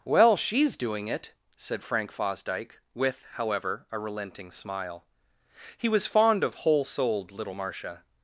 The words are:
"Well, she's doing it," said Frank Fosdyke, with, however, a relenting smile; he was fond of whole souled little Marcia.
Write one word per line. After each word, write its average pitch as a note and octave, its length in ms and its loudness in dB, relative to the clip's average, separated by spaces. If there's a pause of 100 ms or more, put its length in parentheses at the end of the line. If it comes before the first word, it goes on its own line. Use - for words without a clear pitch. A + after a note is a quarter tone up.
"Well, G3 300 8
she's B3+ 420 0
doing G#2+ 320 -2
it," - 220 -6 (240)
said - 280 -6
Frank G#2+ 280 -2
Fosdyke, G2 680 -4 (160)
with, B2+ 380 -2
however, G#2 580 -2
a A2 80 -6
relenting G#2 520 -8
smile; F#2 540 -8 (720)
he A#3 120 -2
was G#3+ 180 2
fond G#3+ 360 4
of - 220 -4
whole D3+ 200 4
souled G#2+ 460 -2
little G2+ 220 -8
Marcia. F#2 520 -8 (200)